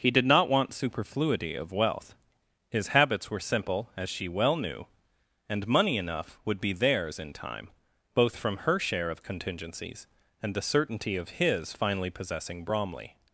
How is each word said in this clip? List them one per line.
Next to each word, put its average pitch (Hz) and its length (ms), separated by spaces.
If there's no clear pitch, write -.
He 127 80
did 123 160
not 151 240
want 135 240
superfluity 117 800
of 82 180
wealth; 101 440
his 107 160
habits 139 420
were 104 100
simple, 101 560
as 92 140
she - 180
well 110 300
knew; 80 300
and 101 220
money 151 300
enough 85 480
would 104 120
be 101 140
theirs 92 480
in 76 140
time, 57 340
both 120 200
from 101 300
her 185 160
share 87 300
of 82 120
contingencies, 87 840
and 101 120
the 98 80
certainty 113 540
of 87 160
his 113 420
finally 98 340
possessing 87 560
Bromley. 90 540